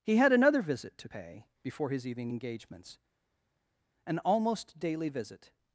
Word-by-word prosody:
He 220 0 +3
had 270 +1 +7
another 275 +3 +7
visit 145 - -6
to - - -15
pay 85 +7 -15 0.2
before 140 +2 -5
his 130 -2 -4
evening 120 -1 -7
engagements, 120 -2 -10 1.1
an 165 +1 -3
almost 220 -3 0
daily 160 -2 -3
visit. 140 - -11
155 Hz, 145 wpm, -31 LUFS, -, 1.1 s, had